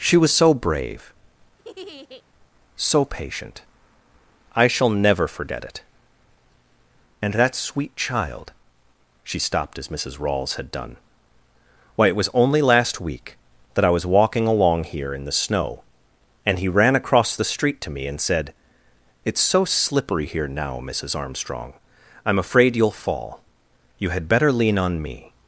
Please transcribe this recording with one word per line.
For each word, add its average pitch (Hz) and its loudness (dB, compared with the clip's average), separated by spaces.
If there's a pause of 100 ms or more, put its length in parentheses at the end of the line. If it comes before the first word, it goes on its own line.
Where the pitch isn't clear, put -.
She - 4
was 160 4
so 160 6
brave, 73 -4 (1600)
so - 0
patient; - -12 (960)
I 120 6
shall 123 2
never 101 4
forget 65 -10
it, - -16 (1400)
and 101 -2
that 123 2
sweet - -8
child," 87 -6 (720)
she - -8
stopped - -4
as 67 -12
Missus 69 -8
Rawls 71 -4
had 65 -12
done. 58 -10 (960)
"Why, 107 4
it 90 0
was 101 0
only 135 4
last 120 4
week 78 -8 (380)
that 98 4
I 90 6
was 87 2
walking 107 4
along 90 4
here 69 -6
in 69 -8
the 71 -8
snow, 80 -2 (600)
and 92 2
he 92 -2
ran 107 6
across 127 2
the 107 0
street - -4
to - -10
me 69 -6
and 71 -6
said: 80 -2 (680)
'It's - -2
so 190 2
slippery - -2
here 78 -4
now, 98 -6
Missus 65 -8
Armstrong, 65 -8 (520)
I'm 98 2
afraid 123 0
you'll 110 0
fall; 58 -8 (560)
you 95 -2
had 85 -6
better 135 2
lean 113 2
on 90 0
me. 65 -10 (140)